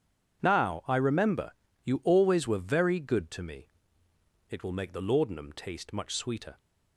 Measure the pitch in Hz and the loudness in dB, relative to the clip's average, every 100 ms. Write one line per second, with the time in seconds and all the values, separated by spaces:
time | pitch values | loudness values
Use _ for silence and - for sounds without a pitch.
0 | _ _ _ _ 175 196 107 82 - 131 | _ _ _ _ 2 2 2 -2 0 2
1 | 135 151 220 175 - _ _ _ - 135 | 2 2 2 0 -6 _ _ _ -4 -2
2 | - 185 190 180 123 101 92 151 180 180 | 4 6 6 2 2 -2 0 0 2 0
3 | 139 113 82 - 85 69 - _ _ _ | 0 0 0 -10 -10 -12 -16 _ _ _
4 | _ _ _ _ _ - 98 92 92 87 | _ _ _ _ _ -8 -4 -4 -4 -4
5 | 95 139 139 80 73 - - 82 - 101 | 0 2 0 -4 -12 -12 -12 -12 -8 -8
6 | - - - 113 - - _ _ _ | -6 -8 -6 -8 -10 -18 _ _ _